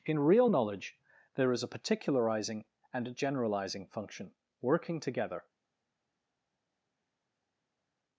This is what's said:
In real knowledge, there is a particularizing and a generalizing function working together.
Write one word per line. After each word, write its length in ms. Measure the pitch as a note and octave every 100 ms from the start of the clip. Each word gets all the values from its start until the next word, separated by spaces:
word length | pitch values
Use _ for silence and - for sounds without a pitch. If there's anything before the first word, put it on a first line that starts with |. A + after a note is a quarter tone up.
In 140 | - D#3
real 300 | C#3+ G#3+ B3
knowledge, 500 | D#3 G#2+ G2 - _ _ _ _ -
there 160 | C3
is 100 | A#2+
a 60 | A#2+
particularizing 960 | - - G#3+ - C3+ A2+ A2 G2+ A2 - _ _
and 120 | B2+ A#2+
a 60 |
generalizing 760 | A#2+ C#3 C#3 A2+ G2+ G2 G2+ F2+
function 460 | - G2+ - F#2+ _ _ _
working 380 | B2 E3+ - D#3+
together. 440 | C#3 B2 G2 F2 - _ _ _ _ _ _ _ _ _ _ _ _ _ _ _ _ _ _ _ _ _ _ _ _ _ _